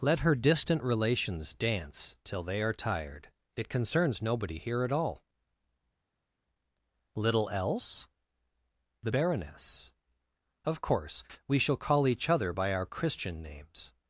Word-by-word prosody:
Let 150 +5 +4
her 165 -2 +6
distant 150 +4 +4
relations 110 -8 0
dance 100 -10 -2
till - - -5
they 95 +4 -2
are 110 +1 +1
tired 75 -12 -4 0.3
it 115 - -5
concerns 135 +3 +2
nobody 110 -7 -2
here 120 +8 -2
at 125 +1 0
all." 160 +3 -1 1.9
"Little 110 0 +2
Else?" 95 -2 -1 1.0
"The - - -2
baroness. - - -1 0.7
Of - - -3
course - - 0 0.2
we 140 - +3
shall 140 0 +4
call 145 0 +3
each 125 +5 +1
other 95 - +3
by 95 +2 0
our 95 0 0
Christian 95 - -3
names. 75 0 -10
110 Hz, 130 wpm, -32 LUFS, 95-135 Hz, 1.9 s, her